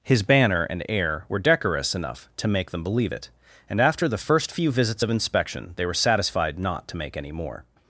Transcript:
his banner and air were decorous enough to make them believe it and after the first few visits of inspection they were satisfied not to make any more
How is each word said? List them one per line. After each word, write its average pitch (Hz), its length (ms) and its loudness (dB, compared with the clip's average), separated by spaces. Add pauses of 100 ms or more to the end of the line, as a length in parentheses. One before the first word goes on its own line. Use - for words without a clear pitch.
his 117 200 4
banner 110 400 4
and 87 260 -4
air 82 380 -2
were 98 120 -2
decorous 92 540 2
enough 76 440 -6
to 110 100 -2
make 95 220 0
them 85 140 -6
believe 101 300 0
it - 180 -10 (380)
and 101 120 -2
after 156 280 4
the 110 100 0
first - 340 0
few 160 200 0
visits 117 320 2
of 110 80 2
inspection 90 680 -2
they 90 100 -2
were 87 80 -2
satisfied 92 680 0
not 92 300 -2
to 87 80 -8
make 73 180 -6
any 73 160 -8
more 76 340 -8 (240)